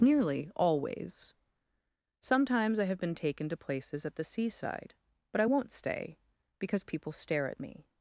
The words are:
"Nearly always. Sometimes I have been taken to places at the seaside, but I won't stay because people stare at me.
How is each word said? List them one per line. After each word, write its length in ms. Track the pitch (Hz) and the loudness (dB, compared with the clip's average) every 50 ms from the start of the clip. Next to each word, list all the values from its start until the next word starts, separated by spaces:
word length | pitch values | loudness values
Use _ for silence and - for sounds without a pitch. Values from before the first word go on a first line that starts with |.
"Nearly 480 | 233 269 302 294 226 151 139 131 147 165 - | 8 8 6 6 4 2 2 0 -4 -6 0
always. 800 | - 180 170 156 143 135 - - - - 175 - - - - _ _ _ _ _ _ _ _ _ _ _ _ _ _ _ _ _ _ - | 2 4 4 4 2 0 -2 -4 -6 -8 -10 -10 -14 -20 -20 _ _ _ _ _ _ _ _ _ _ _ _ _ _ _ _ _ _ 0
Sometimes 560 | - 254 262 277 262 247 233 220 220 220 214 | 2 4 4 4 4 4 2 4 2 2 2
I 60 | 202 | 2
have 120 | 185 190 | 0 0
been 160 | 185 180 170 165 | -2 -2 -4 -2
taken 340 | - - 151 143 - 151 151 | 0 -2 -2 -2 -2 -4 -4
to 60 | 165 | -4
places 480 | - - - 139 135 - - - 147 - | -6 -4 -4 -4 -4 -4 -6 -10 -6 -6
at 120 | 151 - | -8 -6
the 80 | - 160 | -6 -8
seaside, 720 | - - - 226 226 - - - 120 - - - - - _ _ _ _ _ _ _ | -6 -4 -2 -2 -2 -4 -4 -6 -6 -6 -6 -10 -14 -20 _ _ _ _ _ _ _
but 80 | - 214 | 0 2
I 60 | 214 | 2
won't 280 | 233 269 285 - - | 4 2 2 0 -4
stay 460 | - - - - - - - - 156 _ _ _ _ _ _ _ _ | -12 -6 -4 -4 -2 -2 -6 -10 -12 _ _ _ _ _ _ _ _
because 280 | _ 196 190 - - - | _ -4 -2 -2 -2 -2
people 260 | - - 151 - 156 | -4 -8 -6 -6 -8
stare 380 | 156 - - - 160 147 139 131 | -10 -8 -4 -2 0 0 0 -2
at 120 | - - | -4 -8
me. 280 | 135 - - - - _ _ _ | -10 -12 -12 -18 -20 _ _ _